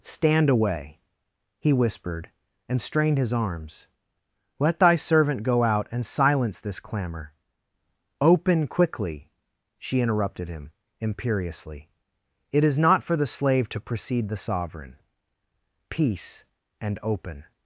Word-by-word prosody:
"Stand 155 -2 +2
away," 85 - 0 0.6
he 150 - +2
whispered, 100 -10 -1 0.4
and 125 0 -1
strained 155 +5 +1
his 125 -4 0
arms. 90 -10 -4 0.7
"Let 160 +4 +1
thy 175 -2 +8
servant 150 -6 +2
go 120 0 +2
out 105 -2 +1
and 120 0 -3
silence 135 -3 +2
this 105 -4 -5
clamor" 85 -7 -8 0.9
"Open 165 0 +4
quickly!" 90 - -2 0.5
she 130 -1 -1
interrupted 105 -6 -2
him, 80 -3 -11 0.3
imperiously. 95 - -5 0.6
"It 145 +1 +3
is 150 -3 +3
not 160 +4 +5
for 170 - 0
the 145 -3 0
slave 130 -2 +1
to 110 - -5
precede 120 0 -3
the 110 - -4
sovereign. 80 -8 -5 0.9
Peace, 130 - -2 0.3
and 105 -2 -5
open." 90 -9 -6
115 Hz, 120 wpm, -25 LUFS, 90-145 Hz, 0.9 s, thy